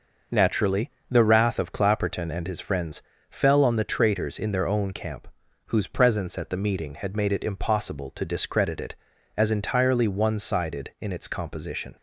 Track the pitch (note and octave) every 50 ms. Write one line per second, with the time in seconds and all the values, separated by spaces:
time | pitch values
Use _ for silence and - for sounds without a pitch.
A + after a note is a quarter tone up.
0 | _ _ _ _ _ _ A#2+ A2 G2 F2+ - - G#2+ G2 F#2+ G2+ A#2+ - _ _
1 | _ _ B2 B2 A2+ G#2+ A2 A2 A#2 A#2 - - F2+ - - - G#2 G2+ G#2+ -
2 | - E2+ - - E2+ E2 D2+ F2 E2+ F#2+ F2+ - - - G2+ F2+ E2+ D#2+ D2+ -
3 | _ _ _ _ _ _ - - - C#3 C#3 C#3+ C#3+ B2 A#2 A2 G#2+ - - -
4 | A#2+ A2 G2+ F#2 D#2+ C#2+ - - G2+ G#2+ G2 F#2 F2 D#2 G#2 G#2+ G2+ G2 F#2+ -
5 | - E2+ C#2 A#1 - - - _ _ _ _ _ _ _ - A2 F#2+ - - -
6 | B2+ B2 G#2+ G#2 F#2 F2 - F#2 E2 - - F#2 G2+ G#2 G2 F2 E2 C#2 C#2 -
7 | - F#2+ G2+ G#2 G#2 G2+ G2+ - - G#2 G2+ - - - A2 G#2 - - E2 C#2
8 | C#2 C2+ _ - F#2 E2 F2 D#2+ - - - A2 G2 F2 D#2+ D2+ C2+ B1 - _
9 | _ _ _ _ _ _ _ - A2+ G#2+ A2 G#2 G2+ - - B2 B2+ B2+ C3 A#2+
10 | A#2 G#2+ F#2+ G2 G#2+ A2 G#2+ G#2 - - G#2 F2+ F2 D#2+ D2+ C#2+ C2+ - _ _
11 | A2+ G#2 F#2 - - - - - E2+ D#2 - D#2+ D#2+ E2 D2 - - - - _